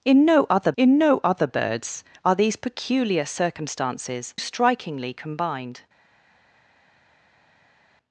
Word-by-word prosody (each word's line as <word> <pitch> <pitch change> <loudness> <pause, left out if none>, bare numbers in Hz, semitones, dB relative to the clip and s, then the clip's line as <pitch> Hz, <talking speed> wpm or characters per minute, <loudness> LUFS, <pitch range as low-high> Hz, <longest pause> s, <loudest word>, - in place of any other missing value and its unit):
In 270 +3 +7
no 315 -4 +5
other 190 +1 +2
in 255 +3 +6
no 300 -4 +4
other 180 -3 +1
birds 115 -3 -4 0.2
are 185 0 +4
these 210 +1 +1
peculiar 245 - -2
circumstances 135 -7 -5
strikingly 165 - -2
combined. 150 -6 -7
180 Hz, 95 wpm, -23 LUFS, -, 0.2 s, In